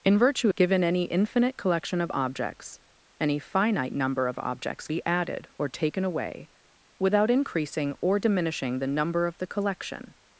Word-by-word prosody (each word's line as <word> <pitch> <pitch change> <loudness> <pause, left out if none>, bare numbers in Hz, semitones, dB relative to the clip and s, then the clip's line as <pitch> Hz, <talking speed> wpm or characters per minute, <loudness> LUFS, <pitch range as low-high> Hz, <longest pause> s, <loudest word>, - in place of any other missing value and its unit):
In 195 +1 +6
virtue 245 -2 +4
given 185 0 +4
any 175 +1 +2
infinite 240 +9 +2
collection 175 -2 0
of 170 - -2
objects, 130 -1 -4 0.4
any 145 -1 +2
finite 190 - 0
number 130 -1 0
of 125 - -3
objects 125 +4 -5
be 155 +2 -3
added 175 0 -1
or 145 - -1
taken 155 +7 -2
away 180 -4 -4 0.5
without 205 +3 +4
increasing 155 - 0
or 195 +3 +3
diminishing 165 - 0
the 135 - -2
number 165 +5 +1
of 170 - -6
the 185 - -5
collection. 200 0 -4
175 Hz, 155 wpm, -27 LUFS, 145-200 Hz, 0.5 s, In